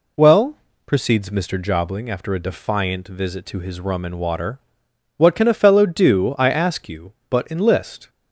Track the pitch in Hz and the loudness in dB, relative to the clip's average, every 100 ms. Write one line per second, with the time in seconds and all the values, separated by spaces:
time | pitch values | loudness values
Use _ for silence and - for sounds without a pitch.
0 | _ - 151 175 269 - _ _ - 139 | _ 4 6 6 2 -6 _ _ -4 -2
1 | - 113 95 101 - 92 90 90 87 98 | 0 0 0 -6 -4 -6 -2 -2 -2 -6
2 | 123 95 - 95 87 85 - 104 95 92 | -8 -8 -4 -4 -6 -8 -4 -2 -2 -4
3 | 92 90 92 90 - 95 92 90 95 90 | -10 -6 -6 -6 -10 -10 -8 -8 -6 -4
4 | 87 87 87 82 87 131 _ _ _ _ | -6 -6 -4 -4 -6 -8 _ _ _ _
5 | _ _ 165 - 220 220 208 202 208 165 | _ _ 2 4 0 4 4 6 2 4
6 | 175 95 101 139 131 139 175 - - 80 | 4 4 0 0 0 0 -2 -4 -12 -14
7 | 90 _ _ 123 - 160 220 147 - - | -16 _ _ -4 -4 -2 0 0 -2 -20
8 | - _ _ | -20 _ _